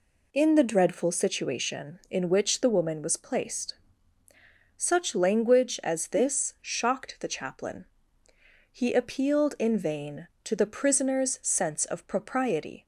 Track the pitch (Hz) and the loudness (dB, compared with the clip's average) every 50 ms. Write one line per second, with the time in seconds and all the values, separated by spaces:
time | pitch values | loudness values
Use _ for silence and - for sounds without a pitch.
0 | _ _ _ _ _ _ _ 269 311 311 311 302 277 220 226 190 180 170 - - | _ _ _ _ _ _ _ 2 4 6 6 6 4 6 4 4 4 4 2 0
1 | - 170 170 - - 190 - - 165 151 127 120 - - - 131 147 143 175 - | -2 -2 0 0 0 0 0 -2 -4 -4 -2 -4 -4 -6 -6 -8 -12 -14 -16 -18
2 | - _ - 185 180 170 180 202 - - - - - 254 214 180 165 165 160 156 | -12 _ -2 -2 0 2 2 2 2 0 0 2 2 4 4 4 2 0 -4 -4
3 | 151 165 - - - - 262 208 - - - - - - - _ _ _ _ _ | -2 -4 -4 -4 -4 -4 -4 -4 -4 -4 -8 -10 -10 -10 -12 _ _ _ _ _
4 | _ _ _ _ _ _ _ _ _ - _ _ _ _ _ _ - - 349 359 | _ _ _ _ _ _ _ _ _ -20 _ _ _ _ _ _ -2 0 0 0
5 | 349 - - 196 180 185 208 226 233 226 247 254 254 247 - - - - 165 160 | 0 -2 0 2 2 2 2 2 4 6 6 6 6 2 -4 -6 -4 -4 -2 -2
6 | - - - 185 247 285 - - - - - _ - - - - - 233 262 262 | -4 -2 0 2 2 2 0 -2 -4 -6 -8 _ -10 -8 -6 -2 0 0 -2 -2
7 | - - - _ - 160 - - - 131 - - 127 - - - 180 _ _ _ | -6 -18 -12 _ -8 -8 -8 -8 -8 -12 -12 -10 -10 -10 -10 -10 -16 _ _ _
8 | _ _ _ _ _ _ _ _ _ - _ _ _ _ _ - 247 240 - 247 | _ _ _ _ _ _ _ _ _ -20 _ _ _ _ _ -4 -2 2 2 0
9 | 247 - - - 269 277 294 294 294 285 - - - 226 226 202 175 156 151 147 | 0 0 -4 -2 0 2 2 2 2 0 0 -2 0 0 0 0 0 -2 -4 -4
10 | 147 147 147 - 170 _ _ _ _ - 220 185 208 214 - - - 285 269 - | -8 -10 -12 -12 -16 _ _ _ _ -6 0 0 0 0 0 0 0 2 2 2
11 | 269 262 262 262 262 262 - - - - - - 190 160 151 - - - 165 175 | 0 0 0 0 -2 -2 -4 -6 -4 -4 -2 0 -2 -2 -2 -4 -6 -6 -6 -10
12 | _ - - 190 - - - 254 262 247 180 151 - - 62 - _ | _ -4 -4 -4 -4 -2 -4 -2 0 0 -2 -2 -4 -8 -16 -14 _